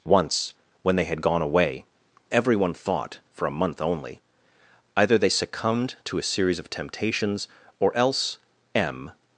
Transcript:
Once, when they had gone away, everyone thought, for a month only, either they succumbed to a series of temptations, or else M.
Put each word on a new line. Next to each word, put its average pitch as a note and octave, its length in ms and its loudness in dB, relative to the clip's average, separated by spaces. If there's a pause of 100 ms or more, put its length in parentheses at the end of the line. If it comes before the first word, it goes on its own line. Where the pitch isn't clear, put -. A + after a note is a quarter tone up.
Once, F2 480 2 (280)
when F#2 140 2
they F#2 80 2
had D#2+ 180 -4
gone E2 200 2
away, D2 440 0 (460)
everyone A#2 420 2
thought, D#2+ 460 -6 (120)
for - 140 -4
a D2 60 -2
month D#2 300 -2
only, D2+ 400 -4 (760)
either G#2 220 4
they F#2+ 120 4
succumbed - 760 -2
to - 140 -6
a - 60 -4
series F2+ 360 0
of - 100 -16
temptations, G2+ 800 -4 (320)
or G2+ 160 2
else B2+ 420 0 (380)
M. C#2+ 360 -2 (260)